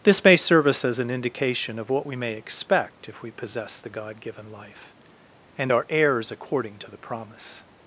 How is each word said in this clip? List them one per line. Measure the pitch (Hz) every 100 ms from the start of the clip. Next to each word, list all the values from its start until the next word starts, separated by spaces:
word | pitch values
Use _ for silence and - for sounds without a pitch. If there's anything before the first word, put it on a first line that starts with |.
This | - 196
may | 196
serve | 175 - 165
us | 143 135
as | 127 120
an | 120
indication | 127 123 - 135 123 - 113
of | 110
what | 135 147
we |
may | 127 120
expect | 107 - - - 185 95 _ -
if | -
we | 117
possess | - 110 117 104 -
the | 110
God | 104 107 110
given | 113 110 107
life, | 104 104 101 - - - - _ _ _ -
and | 131
are | 123 -
heirs | 156 151 123 110
according | 107 - 139 110 104
to | -
the | 104
promise. | - 117 107 107 - - - _